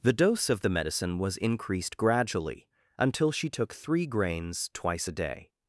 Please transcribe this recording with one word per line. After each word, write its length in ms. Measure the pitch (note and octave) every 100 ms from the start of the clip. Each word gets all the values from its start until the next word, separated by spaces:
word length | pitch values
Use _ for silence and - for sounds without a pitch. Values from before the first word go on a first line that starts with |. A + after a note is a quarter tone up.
The 100 | A#2+
dose 360 | A#2 F3+ A3+ -
of 120 | G#2
the 80 | G2
medicine 500 | F2 D#2 - F2+ F2
was 180 | F#2+ F2+
increased 580 | A2+ A2+ - F#2+ -
gradually 720 | - A2 A#2+ A2+ F#2+ D#2 A#1 _ _ _ -
until 340 | C3 - D#3
she 200 | D3 D#3
took 200 | - A2
three 360 | - - E3 E3
grains 640 | A2+ F#2 E2 E2+ F2 -
twice 340 | - F2 F2 -
a 60 |
day. 380 | E2 D#2 A#1+ - _